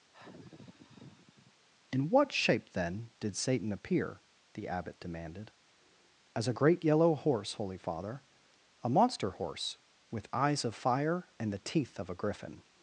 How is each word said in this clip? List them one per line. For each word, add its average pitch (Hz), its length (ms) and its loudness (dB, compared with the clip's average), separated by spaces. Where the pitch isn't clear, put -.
"In 135 160 2
what 269 220 6
shape - 400 0
then 95 480 -2
did 104 160 -2
Satan 110 380 0
appear?" - 480 -2
the 104 160 -8
Abbot 87 320 -6
demanded. 87 500 -10
"As 117 100 0
a 127 60 0
great 160 340 4
yellow 160 300 6
horse, 120 400 0
holy 95 240 -6
father 92 440 -6
a 120 80 0
monster 175 400 4
horse, - 480 -8
with 113 200 -8
eyes 139 340 0
of 113 100 -4
fire 151 640 0
and 110 120 -2
the 98 100 -4
teeth - 380 -2
of 92 120 -8
a 90 40 -4
griffin." - 460 -4